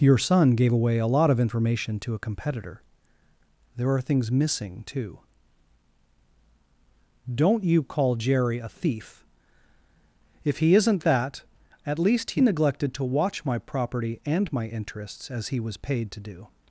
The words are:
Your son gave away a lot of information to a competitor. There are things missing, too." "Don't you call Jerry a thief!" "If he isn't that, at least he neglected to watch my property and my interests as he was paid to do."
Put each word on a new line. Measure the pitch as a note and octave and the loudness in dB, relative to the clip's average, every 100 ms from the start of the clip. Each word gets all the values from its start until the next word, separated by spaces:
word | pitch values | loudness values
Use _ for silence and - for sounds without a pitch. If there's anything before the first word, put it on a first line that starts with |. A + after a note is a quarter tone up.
Your | C#3 B2+ | 6 4
son | - F#3 C#3 | 4 4 6
gave | A#2 B2 | 4 4
away | A#2+ A#2 A#2 | 4 2 0
a | |
lot | A2+ C3+ D#3+ | 2 2 4
of | A#2+ | 2
information | A#2 A#2 A2+ A#2 - G#2+ | 2 0 0 0 -4 -6
to | - | -6
a | A2 | -6
competitor. | A2+ G#2 D3+ B2+ F2+ E2 _ _ _ _ _ _ _ _ _ A#2 | -6 -6 -6 -8 -10 -18 _ _ _ _ _ _ _ _ _ -4
There | B2+ | 0
are | C3+ | 0
things | - C3+ A2+ | 0 0 2
missing, | C3 D3+ - G2+ F#2 | 0 0 -2 -8 -10
too." | - C#3 G#2+ - _ _ _ _ _ _ _ _ _ _ _ _ _ _ _ _ _ _ _ _ B2 | -8 -8 -8 -12 _ _ _ _ _ _ _ _ _ _ _ _ _ _ _ _ _ _ _ _ -8
"Don't | A#2+ E3 A3+ | 0 2 2
you | F#3 E3 | 2 2
call | C3+ - C3 | 2 0 0
Jerry | A#2 A#2 C3+ B2 A#2+ | 0 0 0 0 -4
a | A2+ | -8
thief!" | - E3 A2 - - _ _ _ _ _ _ _ _ _ _ _ _ | -4 -4 -4 -10 -20 _ _ _ _ _ _ _ _ _ _ _ _
"If | D3 C3+ | -4 0
he | D#3+ | 4
isn't | G3 G#3 G3 | 4 4 0
that, | E3 B2+ C3 - _ _ _ _ | 2 0 0 -10 _ _ _ _
at | - D3 | -6 0
least | F3+ A#3 - | 0 0 -2
he | - | 2
neglected | B3+ D#3+ D3+ - C#3 | 4 4 0 2 -4
to | - | -2
watch | B2+ C3+ F#3+ - | -2 0 -2 -4
my | C#3+ A#2 | -4 -4
property | - C3+ B2 B2 A#2 A2+ | -4 -4 -2 -2 -4 -6
and | - E3 G3+ | -4 -2 -2
my | B2 | -2
interests | A2+ A2+ G#2+ G#2+ G#2 - - | -4 -6 -8 -10 -12 -14 -10
as | B2 - | -8 -4
he | B2+ | -4
was | A2+ G#2 | -6 -8
paid | - B2+ A2 | -6 -4 -4
to | - | -12
do." | G2+ F2+ G#2 _ _ | -14 -16 -18 _ _